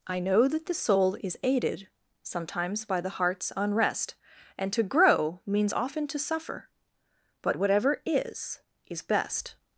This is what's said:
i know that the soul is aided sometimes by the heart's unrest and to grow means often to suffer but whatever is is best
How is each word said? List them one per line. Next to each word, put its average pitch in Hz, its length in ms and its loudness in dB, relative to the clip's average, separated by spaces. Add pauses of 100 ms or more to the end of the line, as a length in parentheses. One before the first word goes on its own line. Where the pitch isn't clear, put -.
i 180 120 -4
know 190 280 4
that 311 180 -2
the 359 80 -4
soul 190 480 2
is 185 220 -6
aided 196 440 0 (360)
sometimes 180 640 -6
by 180 160 -2
the 180 80 -6
heart's 180 480 -2
unrest 202 580 0 (420)
and 196 160 -2
to 233 100 2
grow 185 640 4
means 208 280 0
often 277 380 -4
to 294 100 -6
suffer - 500 -8 (720)
but - 160 -2
whatever 202 480 2
is - 540 -4 (280)
is 165 140 -10
best - 540 -4 (220)